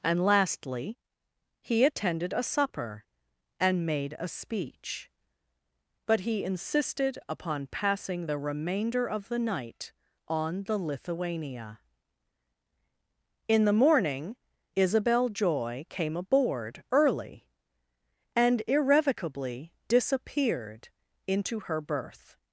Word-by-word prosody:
And 170 +2 +2
lastly 190 - +2 0.7
he 235 +1 +4
attended 180 - 0
a - - +1
supper 120 - -2 0.5
and 185 -2 +3
made 150 -2 -2
a 175 - -4
speech. 215 +5 -6 1.0
But 220 -3 +4
he 220 0 -1
insisted 270 - -1
upon 150 -5 -4
passing 190 0 -2
the 150 -2 -2
remainder 190 +12 -1
of 210 -2 -4
the 240 0 -2
night 180 - -4 0.4
on 160 +4 -2
the 210 +1 -1
Lithuania. 155 - -5 1.7
In 220 -1 +6
the 205 - +5
morning 215 - +4 0.4
Isabel 225 +6 +4
Joy 155 - -1
came 160 -3 -3
aboard 175 - 0
early 275 - +2 0.9
and 240 -1 +4
irrevocably 190 - +1
disappeared 240 - 0 0.4
into 200 +3 -1
her 160 -5 -3
berth. 150 - -7
185 Hz, 100 wpm, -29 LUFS, 150-230 Hz, 1.7 s, In